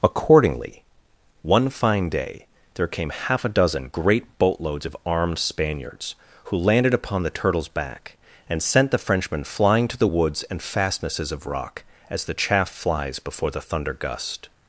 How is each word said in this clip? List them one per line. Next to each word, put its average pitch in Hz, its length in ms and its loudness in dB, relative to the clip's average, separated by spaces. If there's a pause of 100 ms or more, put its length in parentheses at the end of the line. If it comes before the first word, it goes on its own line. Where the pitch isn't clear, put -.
Accordingly, 101 760 4 (600)
one 110 260 4
fine 104 400 2
day 73 380 -6 (280)
there 87 120 0
came 82 220 -4
half - 340 -4
a 120 60 -2
dozen 76 420 2
great 101 480 0
boatloads 80 460 0
of 71 100 -6 (100)
armed 85 340 0
Spaniards, - 760 -6 (300)
who 101 120 -2
landed 117 360 4
upon 98 300 -2
the 80 80 0
Turtle's 85 380 0
Back - 460 -8 (340)
and 82 140 -2
sent 135 280 4
the 117 80 2
Frenchmen 87 460 -2
flying 110 440 2
to - 80 -8
the 113 100 2
woods 80 460 0
and 95 100 -6
fastnesses 85 680 -4
of 73 160 -8
rock 69 380 -8 (260)
as - 140 -6
the 82 100 -6
chaff 98 340 2
flies 71 500 -4
before 76 320 -4
the 69 100 -6
thunder 71 320 -4
gust. - 560 -8 (200)